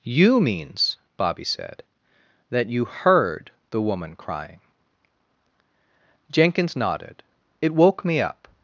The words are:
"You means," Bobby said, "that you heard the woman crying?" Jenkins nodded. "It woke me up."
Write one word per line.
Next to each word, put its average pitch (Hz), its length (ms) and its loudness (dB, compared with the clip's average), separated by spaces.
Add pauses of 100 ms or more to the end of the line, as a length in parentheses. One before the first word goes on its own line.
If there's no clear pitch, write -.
"You 190 380 4
means," 98 560 -4 (200)
Bobby 87 260 -2
said, - 400 -10 (680)
"that 120 180 0
you 120 180 -2
heard 123 640 2 (200)
the 113 100 -2
woman 90 340 -4
crying?" 76 440 -10 (1700)
Jenkins 170 460 2
nodded. 98 460 -4 (400)
"It 160 120 0
woke 175 300 4
me 165 160 0
up." - 280 -4 (160)